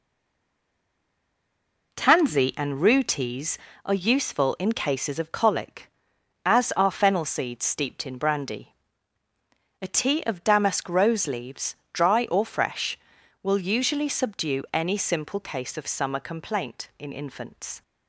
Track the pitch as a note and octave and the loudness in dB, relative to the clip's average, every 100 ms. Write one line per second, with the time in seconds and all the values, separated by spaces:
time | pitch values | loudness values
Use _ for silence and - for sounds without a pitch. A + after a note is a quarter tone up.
0 | _ _ _ _ _ _ _ _ _ _ | _ _ _ _ _ _ _ _ _ _
1 | _ _ _ _ _ _ _ _ _ - | _ _ _ _ _ _ _ _ _ 0
2 | - E4+ C#4 D3+ C3 - D3 C#3 F#3 C4+ | 6 6 6 4 2 0 -4 2 4 4
3 | - - B2 B2 D#3+ - - - - G3+ | 2 -2 -4 -4 -6 -8 -12 -12 -2 0
4 | F3 C4 - - C3+ - - - - C3+ | 2 0 0 0 0 2 -2 0 -2 -2
5 | - C#3 D#3+ - A3 D3 - - - _ | -2 -4 -6 2 2 2 -6 -16 -20 _
6 | _ _ _ _ F3+ A3+ A#3+ - G3 - | _ _ _ _ 2 4 4 2 0 4
7 | G3+ F#3+ D3+ - B2+ A#2+ - - C#3 - | 4 4 -2 -4 -4 -4 -4 -2 -4 -4
8 | C3 B2+ D3+ D3 C3 G#2+ A2+ _ _ _ | -10 -2 0 0 -4 -8 -10 _ _ _
9 | _ _ _ _ _ _ _ _ F#3+ - | _ _ _ _ _ _ _ _ -4 0
10 | C4+ D4+ - F3 - G#3 G3+ - - F3 | 0 0 -2 -2 2 4 4 0 -2 2
11 | G#3+ A3 - A#2+ B2 C3+ - - _ - | 4 2 -2 -6 -8 -8 -10 -10 _ 2
12 | E3+ A3 - F#3 A3 - A#2+ - - - | 4 4 2 0 0 0 -2 -2 -8 -8
13 | _ _ _ _ F#3+ G3 F3+ A3+ C4 C#4+ | _ _ _ _ -2 0 0 0 0 -2
14 | D4 - A#3+ - D#3 C3+ - D#3+ E3+ G3+ | -2 -2 -4 -2 -2 -2 0 -2 0 -2
15 | - D#3+ D3+ G3+ - C#3 - - - - | -2 -2 -2 -8 -4 -6 -6 -8 -8 -4
16 | C3+ C3+ - E3 - G#3+ C3 - - _ | -2 -4 -6 -8 -4 -4 -4 -10 -16 _
17 | C#3+ C3+ C#3+ - A#2 - - - _ _ | -10 -8 -8 -10 -14 -12 -14 -14 _ _